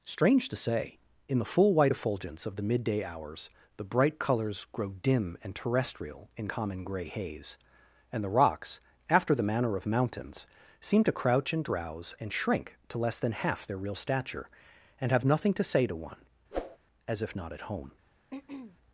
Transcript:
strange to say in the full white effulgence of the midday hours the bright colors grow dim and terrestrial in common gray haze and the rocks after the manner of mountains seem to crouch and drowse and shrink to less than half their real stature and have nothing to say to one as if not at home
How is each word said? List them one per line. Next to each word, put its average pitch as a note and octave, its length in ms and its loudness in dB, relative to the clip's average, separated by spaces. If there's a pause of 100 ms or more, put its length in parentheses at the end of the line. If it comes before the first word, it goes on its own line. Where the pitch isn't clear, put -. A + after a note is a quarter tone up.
strange B3 440 4
to A2 60 -4
say - 420 0 (300)
in C3+ 100 0
the A#2+ 80 2
full F#3+ 300 4
white C#3+ 180 6
effulgence F#2 560 -4
of F#2+ 80 -6
the G2+ 80 -4
midday G#2+ 400 0
hours D#2+ 480 -8 (260)
the G#2 80 -8
bright C3 320 2
colors A2 540 -2
grow G2+ 200 -4
dim G2 520 0
and F#2+ 120 -8
terrestrial A#2 840 -4
in G#2+ 120 -6
common F#2+ 380 -4
gray F#2 220 -6
haze D#2 500 -8 (560)
and A2+ 100 -4
the G2 60 -4
rocks A2 500 2 (300)
after D#3+ 260 4
the A#2 80 2
manner A2 320 0
of F#2 120 -4
mountains G#2+ 600 -2 (360)
seem G#3+ 200 4
to D#3+ 140 2
crouch C3 380 2
and D#3+ 100 -2
drowse E2+ 560 -4
and G#2+ 100 -6
shrink - 460 -2 (120)
to A#2+ 100 -6
less A#2 200 0
than A#2+ 140 0
half - 340 2
their G2 120 -4
real G2 160 -2
stature - 560 -2 (500)
and B2 120 0
have B2 120 4
nothing D#3 300 4
to - 100 0
say B2+ 220 4
to F2 100 -4
one D#2+ 300 -12 (840)
as A2 120 -2
if G#2+ 140 -4
not E2 160 -6
at D#2 120 -10
home C#2+ 280 -8 (1040)